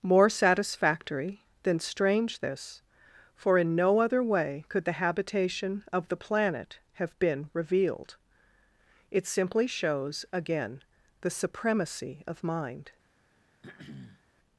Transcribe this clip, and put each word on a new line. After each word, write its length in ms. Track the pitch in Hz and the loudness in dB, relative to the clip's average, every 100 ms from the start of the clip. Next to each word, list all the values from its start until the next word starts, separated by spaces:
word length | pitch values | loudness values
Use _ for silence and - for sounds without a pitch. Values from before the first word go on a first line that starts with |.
More 260 | 180 185 208 | 6 6 6
satisfactory 1120 | - 190 185 202 - 160 151 - 143 160 202 _ _ | 6 4 4 0 0 0 0 -4 -6 -6 -10 _ _
than 180 | 190 165 | 0 0
strange 600 | - - 196 208 226 - | -2 0 2 2 0 -4
this, 420 | 135 135 - - _ _ - - - | -8 -8 -12 -18 _ _ -20 -20 -20
for 240 | _ 202 185 | _ 4 4
in 160 | 170 | 4
no 240 | 165 185 208 | 4 4 4
other 240 | 226 254 | 4 2
way 420 | 240 196 143 143 - | 2 0 0 -4 -4
could 160 | 196 175 | -2 -2
the 80 | |
habitation 920 | 156 175 175 196 208 185 - 196 202 - | 0 0 0 -2 0 -2 -2 -6 -6 -4
of 160 | 180 175 | -6 -4
the 100 | 175 | -8
planet 640 | - 214 208 139 - - _ | -2 0 0 -2 -10 -18 _
have 240 | - 170 _ | -6 -6 _
been 320 | 180 139 151 | 2 2 -4
revealed. 640 | 165 165 185 180 - - - _ _ _ _ _ _ _ _ _ | -6 0 2 2 -2 -12 -20 _ _ _ _ _ _ _ _ _
It 160 | 190 180 | -2 0
simply 400 | - 185 220 247 | -2 0 0 0
shows 580 | - 165 143 139 151 - | -2 -2 -2 -4 -8 -6
again 500 | 185 156 160 110 135 _ _ _ _ | -6 -2 -2 -2 -8 _ _ _ _
the 80 | 180 | -6
supremacy 920 | - 180 - 226 220 165 - 135 147 - | -4 -6 -2 0 0 -2 -6 -12 -12 -10
of 160 | 165 | -6
mind. 480 | 165 165 139 139 143 _ _ _ _ _ _ _ - - - 139 120 - _ _ _ | -4 -4 -6 -10 -16 _ _ _ _ _ _ _ -20 -18 -16 -16 -16 -20 _ _ _